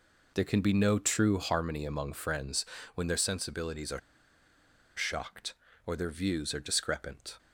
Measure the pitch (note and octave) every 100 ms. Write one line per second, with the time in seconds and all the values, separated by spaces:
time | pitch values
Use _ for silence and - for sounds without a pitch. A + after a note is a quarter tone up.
0 | _ _ _ - F#2+ G2+ G2 G2+ G2+ G#2
1 | - - G#2+ F#2+ - E2 E2 D2+ D2 D2
2 | C#2+ C2+ E2 D2+ C2+ D2+ - - - -
3 | F2 E2 - F#2 - D#2 E2 D2+ D2 C2+
4 | _ _ _ _ _ _ _ _ _ -
5 | - D#2 - - - - _ - - E2
6 | F2 D#2 F#2+ E2+ D2 D2 - - - D2
7 | C#2 C2+ - - _